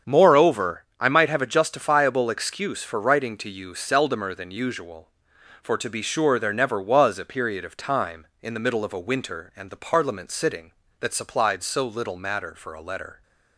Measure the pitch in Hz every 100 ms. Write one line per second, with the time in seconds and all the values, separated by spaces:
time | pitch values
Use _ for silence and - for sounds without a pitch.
0 | - 143 185 143 165 110 90 85 _ _
1 | 127 156 151 151 123 160 160 147 - 147
2 | 139 127 117 110 - - 196 107 - 110
3 | 110 143 127 107 107 95 92 87 - 135
4 | 147 113 98 90 90 98 127 113 87 82
5 | 87 _ _ _ - - - 110 120 110
6 | 104 - 156 120 107 107 135 107 95 135
7 | 127 95 90 131 120 98 85 - - 139
8 | 90 82 78 _ 107 113 120 117 104 95
9 | 90 135 - 85 85 - 98 - - 165
10 | 139 101 87 - 160 87 82 _ _ _
11 | 120 - 120 131 110 92 - 139 127 107
12 | 110 90 98 101 87 78 - 80 85 92
13 | - - _ _ _